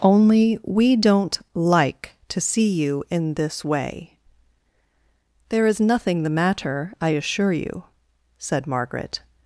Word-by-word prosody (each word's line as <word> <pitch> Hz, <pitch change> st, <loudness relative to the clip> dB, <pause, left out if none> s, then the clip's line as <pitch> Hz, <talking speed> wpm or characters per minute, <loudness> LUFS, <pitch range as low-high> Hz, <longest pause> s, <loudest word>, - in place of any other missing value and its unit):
"Only 215 Hz, +2 st, +6 dB
we 230 Hz, +6 st, +3 dB
don't 200 Hz, -6 st, +3 dB, 0.2 s
like 170 Hz, -5 st, +1 dB
to 185 Hz, -, -4 dB
see 220 Hz, +5 st, +2 dB
you 145 Hz, -6 st, -2 dB
in 160 Hz, -3 st, -2 dB
this 155 Hz, -1 st, -4 dB
way." 150 Hz, -2 st, -5 dB, 1.3 s
"There 225 Hz, -1 st, +2 dB
is 215 Hz, 0 st, +1 dB
nothing 215 Hz, -7 st, +1 dB
the 155 Hz, -, -2 dB
matter, 160 Hz, -2 st, -2 dB
I 160 Hz, -1 st, 0 dB
assure 170 Hz, +6 st, 0 dB
you," 160 Hz, -, -6 dB, 0.5 s
said 135 Hz, -, -4 dB
Margaret. 125 Hz, -3 st, -5 dB
175 Hz, 125 wpm, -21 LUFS, 150-215 Hz, 1.3 s, Only